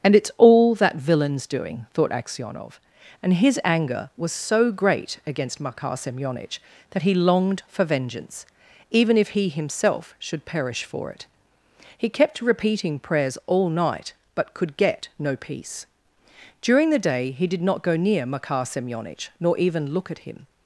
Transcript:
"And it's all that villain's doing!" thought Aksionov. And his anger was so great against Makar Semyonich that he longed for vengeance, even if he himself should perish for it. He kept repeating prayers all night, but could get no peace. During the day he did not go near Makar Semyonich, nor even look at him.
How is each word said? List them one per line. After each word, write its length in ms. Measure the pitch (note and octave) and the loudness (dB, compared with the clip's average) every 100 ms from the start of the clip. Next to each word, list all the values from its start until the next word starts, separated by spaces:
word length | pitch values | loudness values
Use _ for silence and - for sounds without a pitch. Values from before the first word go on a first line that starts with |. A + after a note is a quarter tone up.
"And 120 | G3 | 8
it's 160 | G3+ - - | 6 4 8
all 360 | A#3 A#3 A#3 | 8 10 6
that 200 | G#3+ F#3+ | 4 0
villain's 500 | - C3+ D#3+ C#3+ C#3 | 0 0 2 2 -4
doing!" 400 | - C3 E2+ - A2 | -4 -6 -6 -10 -6
thought 160 | - D#3 | -2 0
Aksionov. 720 | A#2+ - - A2 - - - _ _ - - | -2 -8 -12 -10 -12 -14 -18 _ _ -20 -6
And 140 | F#3 | 0
his 240 | F3 C4 C4 | 4 4 4
anger 460 | - E3 D3 B2 - - | 2 2 0 -4 -8 -8
was 160 | E3 | -8
so 380 | - - A3 A#3+ | -6 0 2 2
great 480 | F#3+ G3 D3+ - - - | 2 2 2 -4 -10 -8
against 320 | C#3 B2+ - | -6 -6 -6
Makar 360 | C3+ - C3+ | -10 -8 -8
Semyonich 640 | C3 - B2 C3+ A#2+ - - _ - _ | -6 -8 -8 -8 -8 -12 -14 _ -20 _
that 140 | E3 | -2
he 100 | F3 | 0
longed 480 | F3+ F3+ F3+ F#3 G3 - | 2 4 2 2 -2 -6
for 180 | - | -4
vengeance, 640 | E3 C#3+ B2+ A#2 - - - _ _ - _ | 0 0 -2 -8 -12 -18 -20 _ _ -20 _
even 260 | A3+ A3+ | 2 4
if 140 | A3 G#3 | 4 2
he 180 | G#3 G3 | 0 -2
himself 680 | D3 D3+ - G#3+ C3+ - _ | -4 -6 0 0 -2 -10 _
should 260 | - D#3 | -10 -10
perish 420 | - E3+ B2+ A#2 | -6 -6 -4 -6
for 260 | - - - | -10 -10 -10
it. 160 | - - _ _ _ _ _ - | -12 -20 _ _ _ _ _ -20
He 140 | - A#3 | -6 -6
kept 320 | - D4+ - | 2 0 2
repeating 560 | A#3+ - G#3+ G#3+ F3 D3 | -2 0 0 -2 -4 -6
prayers 400 | - D#3 C3+ - | -2 0 0 -4
all 240 | - F#3 F#3 | 0 0 2
night, 460 | D#3+ E3 F2 - _ _ | 0 -2 -2 -12 _ _
but 220 | - - | -6 -6
could 200 | - E3+ | -4 -6
get 340 | - G3 - - - | 0 0 0 -12 -8
no 160 | D3 | -6
peace. 500 | C3 - C#3+ - - - _ _ _ _ - - _ | -6 -8 -12 -12 -16 -16 _ _ _ _ -20 -20 _
During 280 | - C4 D#4+ | 2 4 4
the 100 | D4 | 2
day 300 | F3+ B2+ B2+ | 0 -2 -4
he 160 | C3 | -4
did 160 | F3+ F3+ | -2 0
not 220 | F#3 - | -2 0
go 120 | F3+ | 0
near 300 | E3 F#3+ G3 | 0 2 0
Makar 400 | B2 C#3 - C3+ | -2 -8 -4 -4
Semyonich, 640 | B2+ C#3 B2 A#2 G#2 - - _ | -2 -6 -8 -8 -10 -14 -16 _
nor 160 | E3+ - | -2 2
even 340 | F3+ D#3+ C#3+ | 0 0 -4
look 160 | E3 - | -4 -6
at 100 | D#3+ | -14
him. 280 | - - C3+ _ | -14 -18 -20 _